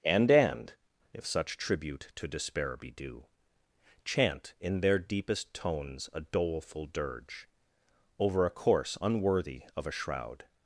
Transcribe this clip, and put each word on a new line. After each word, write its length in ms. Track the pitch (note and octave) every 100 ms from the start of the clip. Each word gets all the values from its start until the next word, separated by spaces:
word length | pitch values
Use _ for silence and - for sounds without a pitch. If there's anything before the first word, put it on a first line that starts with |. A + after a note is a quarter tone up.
And 280 | D#2 F#2+ A#2+
and 420 | D3 A#2 A#1 - - _ _ _
(if 140 | - -
such 300 | E2+ D#2+ -
tribute 540 | - F2 D2+ C2+ -
to 120 | - D#2
despair 480 | D2+ - D2 C#2+
be 140 | B1 B1+
due) 380 | A#1+ C2+ A#1+ - _ _ _ _ _ _ _
Chant 520 | - - A2+ C#2 - _
in 200 | F2+ F#2+
their 180 | F#2+ G2
deepest 560 | F2+ G2+ G2 G#2 -
tones 560 | - F2+ D#2 C#2 C2 -
a 100 | D#2+
doleful 680 | D#2 F#2+ F2 D#2+ - D#2 D2+
dirge 600 | - C#2+ A#1+ - - - _ _ _ _ _ _ -
Over 300 | G2+ F#2 F2
a 40 |
corse 460 | - - D#2+ C2 -
unworthy 640 | G2+ A2+ G2 F#2 D#2 B1+ - -
of 80 |
a 60 | D2
shroud. 540 | - - C2+ A1+ B1+ - _